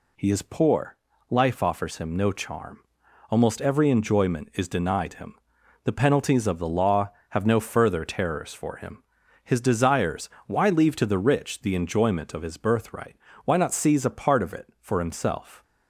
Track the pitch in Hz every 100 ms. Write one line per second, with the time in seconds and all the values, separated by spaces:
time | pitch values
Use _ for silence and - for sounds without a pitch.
0 | _ _ 101 101 - - 160 98 - _
1 | _ _ _ 123 131 - 90 82 85 -
2 | 80 87 101 92 - 76 73 - _ _
3 | _ _ _ 113 117 - 139 139 151 120
4 | 107 104 95 80 73 - 92 90 90 95
5 | 82 - 82 - _ _ _ _ - -
6 | 139 143 - 131 107 85 82 85 95 101
7 | 101 _ _ 104 104 113 - 117 113 85
8 | 78 - 87 78 - - - - - -
9 | _ _ _ _ - 127 127 113 131 139
10 | 87 - - - - 104 202 160 156 -
11 | 110 98 110 143 - - 104 90 85 104
12 | 113 87 73 80 82 80 107 117 - -
13 | - _ _ - - 170 151 - 156 147
14 | 123 - - 135 92 - - _ - 95
15 | 85 - - - - - _ _